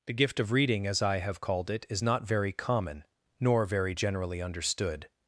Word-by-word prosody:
The 125 - -4
gift 130 0 +3
of 115 -3 0
reading, 120 -6 +3
as 100 0 +2
I 100 -1 +2
have 95 -1 -5
called 90 -1 -2
it, 110 +2 -4
is 105 -4 -2
not 115 0 +1
very 100 -2 +1
common, 90 - -2 0.3
nor 120 -3 +4
very 95 -2 -1
generally 90 -1 -2
understood. 90 -3 -2
100 Hz, 195 wpm, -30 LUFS, 90-115 Hz, 0.3 s, nor